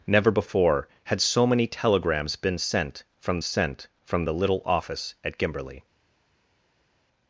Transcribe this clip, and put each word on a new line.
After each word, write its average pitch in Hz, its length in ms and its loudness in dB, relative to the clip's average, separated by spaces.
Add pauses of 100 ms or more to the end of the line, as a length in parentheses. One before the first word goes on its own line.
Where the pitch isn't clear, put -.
Never 104 240 6
before 90 580 2 (160)
had 104 160 -2
so - 260 2
many 120 200 2
telegrams 87 680 0
been 90 240 -2
sent - 460 -4 (140)
from 90 220 -2
sent 80 480 -4 (140)
from 85 220 -2
the 80 100 -2
little 95 320 0
office - 480 -2 (100)
at - 140 -8
Gimberley. 71 420 -6 (1500)